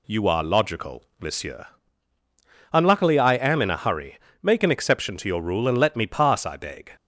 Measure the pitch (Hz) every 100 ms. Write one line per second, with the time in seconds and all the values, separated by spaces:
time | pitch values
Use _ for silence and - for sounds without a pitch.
0 | - 107 98 82 80 101 104 82 - 62
1 | _ _ 78 - 73 60 - _ _ _
2 | _ _ _ _ _ _ _ 160 175 202
3 | 170 147 127 127 131 156 98 80 117 80
4 | 69 - _ _ 185 226 180 139 - 131
5 | - 90 101 87 85 95 127 123 151 117
6 | 107 - 147 113 87 73 73 67 - -